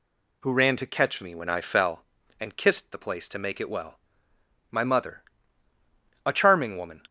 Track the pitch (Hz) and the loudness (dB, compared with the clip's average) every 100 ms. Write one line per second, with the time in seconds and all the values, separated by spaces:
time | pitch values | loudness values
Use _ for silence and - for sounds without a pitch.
0 | _ _ _ _ 135 127 131 127 131 - | _ _ _ _ -2 2 2 2 -6 0
1 | - - 92 85 87 87 - 104 92 82 | 0 0 -12 -8 -4 -4 2 2 2 -2
2 | _ _ _ _ 107 - 202 190 - - | _ _ _ _ -12 2 2 2 -8 -12
3 | - 90 - 101 98 98 110 101 80 - | -8 -8 -8 -6 -6 -6 -6 -6 -8 -18
4 | _ _ _ _ _ _ _ 117 123 127 | _ _ _ _ _ _ _ -4 0 0
5 | - - _ _ _ _ _ _ _ _ | -2 -16 _ _ _ _ _ _ _ _
6 | _ _ 139 - 196 185 120 92 85 80 | _ _ -4 4 6 6 2 -6 -10 -14
7 | - | -20